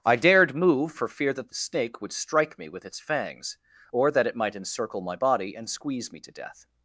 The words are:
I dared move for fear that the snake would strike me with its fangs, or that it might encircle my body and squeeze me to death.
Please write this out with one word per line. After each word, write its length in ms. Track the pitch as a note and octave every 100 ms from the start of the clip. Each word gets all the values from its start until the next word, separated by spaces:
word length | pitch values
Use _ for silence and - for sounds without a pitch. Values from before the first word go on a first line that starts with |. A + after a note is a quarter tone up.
I 120 | -
dared 400 | A#2+ E3 F#3+ F3+
move 360 | C3 F3+ C3 D#3+
for 160 | - A2+
fear 240 | - C#3
that 160 | C3 A#2+
the 60 |
snake 460 | - - D#3+ A#2 -
would 100 | G2+
strike 460 | - - D#3 D#3 -
me 120 | D#2+
with 160 | F2+
its 140 | F#2+ -
fangs, 580 | - D3 F#2 B1+ - - _ _ _
or 220 | B2 C#3+
that 160 | C#3+ A#2
it 80 | A#2+
might 180 | G#2+
encircle 460 | G2+ F#2 - A2 G#2+
my 160 | F2+ F2+
body 400 | C3 A#2+ G2 F2+
and 120 | A2
squeeze 460 | - D3 B2+ A#2
me 80 | D#2+
to 100 | -
death. 360 | - - - _ _